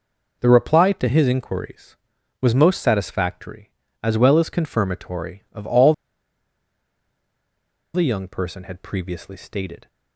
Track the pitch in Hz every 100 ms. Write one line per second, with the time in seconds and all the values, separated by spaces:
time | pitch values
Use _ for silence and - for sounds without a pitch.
0 | _ _ _ _ 123 123 - 160 190 196
1 | 117 147 131 131 - 92 92 - - _
2 | _ _ _ _ 127 123 165 185 127 104
3 | - - 90 - - 101 104 _ _ _
4 | 113 110 127 156 165 - 160 117 95 90
5 | - 90 87 95 _ 107 101 123 139 156
6 | _ _ _ _ _ _ _ _ _ _
7 | _ _ _ _ _ _ _ _ _ 180
8 | 156 98 95 - 87 95 87 95 - 98
9 | 90 87 - 95 - 101 95 82 _ _
10 | _